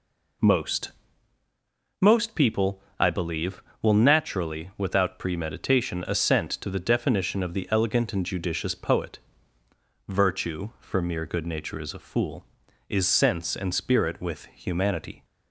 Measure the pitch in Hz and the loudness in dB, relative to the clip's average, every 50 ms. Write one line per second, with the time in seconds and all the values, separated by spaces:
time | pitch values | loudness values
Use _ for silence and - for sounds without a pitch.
0 | _ _ _ _ _ _ _ _ - 104 98 82 76 - - - - - - _ | _ _ _ _ _ _ _ _ 4 4 4 4 0 -4 -6 -8 -8 -10 -14 _
1 | _ _ _ _ _ _ _ _ _ _ _ _ _ _ _ _ _ _ _ _ | _ _ _ _ _ _ _ _ _ _ _ _ _ _ _ _ _ _ _ _
2 | 185 202 233 226 214 - _ - 143 113 110 101 95 95 98 - _ _ _ _ | 4 4 4 4 0 -4 _ 2 2 2 2 2 0 0 0 -4 _ _ _ _
3 | - 92 82 98 87 85 82 80 80 95 - - _ _ - _ - 110 104 104 | 0 2 2 0 -2 -2 -2 -2 -2 -4 -4 -8 _ _ -12 _ 2 4 6 6
4 | 113 139 151 156 - - - 95 85 80 78 78 82 95 - - 101 90 - 98 | 6 6 4 2 0 -2 -4 -4 -4 -2 -4 -8 -8 -10 -6 -4 -4 0 2 2
5 | 92 87 - _ - 92 90 85 80 80 80 85 - - 135 127 - - - 90 | 2 0 -2 _ -4 -2 -2 -2 -2 -4 -6 -8 0 2 2 2 2 -2 -4 -4
6 | - - 101 - - - 139 113 85 - - - - 101 92 95 87 - 117 120 | -2 -2 -2 -2 2 2 2 2 2 -2 -8 -6 -6 -4 -4 -4 0 0 -2 0
7 | - 139 117 98 92 - - 101 92 85 87 95 92 - 110 110 113 107 - 120 | 2 0 0 0 -2 -2 -2 -2 -4 -2 -2 -6 -2 0 0 0 0 2 0 -2
8 | 117 104 - 98 90 - 92 90 78 85 80 - - 92 - - - - 131 101 | -2 0 -2 -4 -2 -2 -4 -4 -2 -4 -4 -4 -4 -6 -6 -6 0 0 0 0
9 | 82 - - - _ _ _ _ _ _ _ _ _ _ _ _ _ _ _ _ | 0 -6 -12 -20 _ _ _ _ _ _ _ _ _ _ _ _ _ _ _ _
10 | _ - 95 95 101 95 - - - 87 78 80 92 110 - _ - - - 95 | _ -2 2 4 4 2 2 -2 -6 -6 -4 -6 -8 -10 -10 _ -12 -2 -2 0
11 | 87 87 85 82 80 78 - 85 80 87 82 78 76 - - 80 80 78 - - | 0 0 -2 -2 -4 -2 -4 -4 -2 -2 -6 -6 -6 -8 -8 -8 -8 -8 -10 -12
12 | - - - 117 98 78 78 90 - _ _ _ _ _ _ _ _ _ - 98 | -16 -4 -2 -2 -2 -2 -4 -12 -16 _ _ _ _ _ _ _ _ _ -2 0
13 | 90 - - - 139 127 95 82 80 - - - 95 92 - - - - 127 117 | 0 2 2 4 4 2 2 0 -4 -6 -6 -4 -4 -4 -4 -4 0 2 2 4
14 | 90 82 85 - 90 87 76 - - - - - - 92 87 87 95 101 95 80 | 4 0 -2 -4 -4 -6 -6 -6 -12 -20 -20 -10 -6 -4 -2 0 0 0 0 -2
15 | - - - - _ _ _ _ _ _ | -6 -10 -14 -16 _ _ _ _ _ _